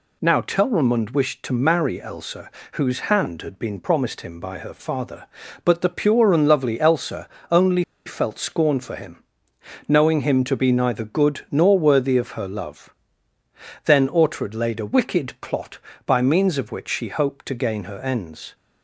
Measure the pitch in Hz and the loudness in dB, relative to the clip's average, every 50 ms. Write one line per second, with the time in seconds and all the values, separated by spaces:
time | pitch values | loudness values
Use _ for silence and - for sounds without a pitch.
0 | _ _ _ _ 151 165 160 123 113 - - - 208 269 247 170 139 120 123 117 | _ _ _ _ 2 2 2 2 0 -2 0 0 0 2 2 2 2 2 2 0
1 | 110 101 131 147 127 - - _ - - 131 120 131 156 170 175 165 120 90 95 | -2 -2 -2 -2 -2 -2 -6 _ -6 -4 -2 0 2 2 2 2 0 -2 -4 -6
2 | - 110 92 82 - - - 98 87 - - - - - - - 147 127 127 - | -8 -10 -10 -10 -10 -12 -14 -14 -16 -16 -20 -20 -20 -12 -4 -2 0 0 0 -2
3 | - - 208 208 160 95 85 78 - 85 92 _ 120 110 104 95 - - 170 147 | 0 0 0 0 0 -2 -6 -8 -10 -12 -8 _ -6 -6 -6 -6 -2 0 0 0
4 | 127 113 - - - 92 85 85 90 92 95 82 - - 82 _ - - 143 131 | 0 -4 -4 -10 -12 -12 -10 -10 -10 -10 -10 -10 -12 -14 -14 _ -8 -6 -6 -6
5 | 123 - - - - _ _ - - - - - _ 175 170 - - 160 - - | -6 -8 -10 -16 -18 _ _ -20 -18 -18 -20 -2 _ 0 2 2 0 -4 -2 0
6 | - 208 220 240 226 208 175 156 151 147 156 139 131 117 110 - 156 160 165 139 | 0 2 4 4 4 4 4 4 6 4 4 4 2 -2 -2 2 4 4 4 2
7 | - - 98 82 87 _ - - - _ 170 175 190 185 180 180 170 _ _ _ | -4 -10 -10 -10 -12 _ -20 -20 -4 _ 2 4 4 4 2 0 -2 _ _ _
8 | _ - - - 139 110 - - - - _ - 156 156 143 127 - - 92 - | _ -18 -4 -4 -4 -4 -2 -8 -10 -6 _ 0 2 2 0 0 -4 -6 -10 -10
9 | 107 90 85 _ _ _ _ _ _ _ _ _ _ - - - - - 147 151 | -10 -16 -16 _ _ _ _ _ _ _ _ _ _ -20 -20 -14 -2 2 4 4
10 | 151 160 160 151 117 147 135 131 127 - 139 117 131 127 123 123 127 123 113 - | 6 4 2 2 2 2 2 2 2 0 0 0 2 2 2 2 2 0 0 -4
11 | 110 107 - 156 147 147 143 - - _ 139 147 170 196 202 185 156 151 139 139 | -6 -4 0 2 2 2 2 -2 -10 _ 0 2 4 4 4 4 4 4 4 4
12 | 127 135 131 123 117 - - 117 101 92 98 104 87 76 76 - - - _ _ | 4 2 0 0 0 -2 -8 -8 -8 -6 -6 -8 -8 -8 -10 -16 -20 -20 _ _
13 | _ _ _ _ _ _ _ _ _ _ _ _ - - - - _ - 151 139 | _ _ _ _ _ _ _ _ _ _ _ _ -20 -20 -20 -6 _ 4 4 4
14 | 135 135 - 170 160 151 - - 123 104 107 113 117 117 110 104 107 104 - 262 | 4 2 4 2 2 2 0 -4 -6 -6 -4 -2 -2 -2 -2 -4 -6 0 0 0
15 | - - - 175 139 123 - _ - - - 95 - - - - _ - - - | 0 2 -4 -4 -4 -4 -10 _ -8 -6 -6 -6 -6 -10 -18 -20 _ -20 -20 -12
16 | _ - 135 123 127 131 151 185 196 190 151 139 113 - 113 98 - - - - | _ 0 2 2 4 4 4 4 2 2 0 -2 -4 -4 -8 -10 -6 -6 -6 -6
17 | 120 104 - - 147 143 139 _ - - 135 120 131 117 110 107 90 92 101 101 | -6 -6 -2 -2 -2 -2 -2 _ -8 -8 -4 -2 -2 -2 -2 -4 -6 -8 -10 -6
18 | 127 131 131 113 90 80 80 - - - - _ _ _ _ _ | -4 -2 -2 -2 -4 -6 -12 -16 -16 -18 -20 _ _ _ _ _